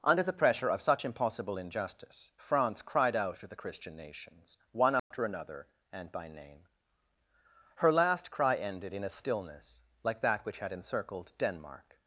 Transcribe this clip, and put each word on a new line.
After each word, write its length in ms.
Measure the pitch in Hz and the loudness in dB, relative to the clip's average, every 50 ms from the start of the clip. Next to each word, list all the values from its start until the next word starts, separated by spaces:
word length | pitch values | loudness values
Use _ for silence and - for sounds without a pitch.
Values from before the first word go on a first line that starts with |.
| - | 6
Under 200 | 143 170 175 180 | 6 4 6 4
the 100 | 185 180 | 0 2
pressure 360 | - 156 131 113 - - - | 6 6 6 6 4 2 0
of 120 | 90 104 | 0 2
such 240 | - - 143 - - | 4 4 4 4 2
impossible 540 | 131 113 - 127 113 - - 101 98 101 92 | -6 -2 0 -2 -2 0 -2 -4 -4 -4 -4
injustice 720 | 90 87 87 107 98 90 - - - _ - - - - _ | -6 -4 -4 -4 -4 -4 -6 -14 -18 _ -16 -16 -16 -18 _
France 440 | _ - - 147 143 131 113 104 - | _ -2 2 4 4 4 2 0 -4
cried 360 | - - - 156 131 123 107 | -12 0 2 4 4 4 4
out 240 | 110 101 92 87 - | 2 0 -2 -4 -8
to 80 | - 95 | -12 -14
the 80 | - | -14
Christian 400 | - - 98 82 - - 92 80 | -10 -10 -10 -10 -8 -12 -12 -12
nations, 600 | 80 78 76 76 - - - 78 85 - - - _ _ _ | -12 -14 -14 -14 -16 -16 -16 -20 -20 -20 -20 -20 _ _ _
one 220 | _ 113 127 131 139 | _ 4 4 6 4
after 320 | 127 _ _ - - 120 | 2 _ _ -4 -4 -2
another, 400 | 107 95 87 78 - 76 69 71 _ _ _ _ _ | -2 -2 -6 -8 -8 -12 -14 -14 _ _ _ _ _
and 200 | - 95 90 82 | -10 -10 -10 -8
by 160 | - 90 85 | -8 -10 -10
name. 400 | 80 78 76 71 71 73 73 87 _ _ _ _ _ _ _ _ _ _ _ _ _ _ _ _ _ _ - _ _ _ | -10 -14 -14 -16 -18 -20 -20 _ _ _ _ _ _ _ _ _ _ _ _ _ _ _ _ _ _ _ -20 _ _ _
Her 140 | - - 160 | 4 4 6
last 380 | 156 165 170 180 180 170 - - | 6 6 4 4 2 -2 -4 -12
cry 260 | - - 143 131 127 | -2 2 2 2 2
ended 380 | - 92 101 95 90 98 95 92 | 2 -2 -6 -6 -6 -8 -8 -6
in 100 | 98 101 | -4 -6
a 60 | 98 | -6
stillness 720 | - - - 139 117 104 92 80 73 73 - - - - _ _ _ _ - | -6 -6 -4 -2 -2 -2 -4 -8 -14 -16 -16 -16 -18 -18 _ _ _ _ -2
like 180 | 113 113 - | -2 -2 2
that 240 | - 120 107 104 - | 2 2 2 2 -2
which 140 | 110 92 - | -8 -6 -6
had 120 | 104 95 | -6 -6
encircled 600 | 95 90 - - - 113 98 - 101 92 87 - _ - | -6 -8 -6 -4 -4 -4 -4 -4 -8 -10 -10 -12 _ -2
Denmark. 560 | 135 107 92 82 76 73 67 - _ _ _ _ _ | -2 -2 -2 -6 -12 -14 -16 -18 _ _ _ _ _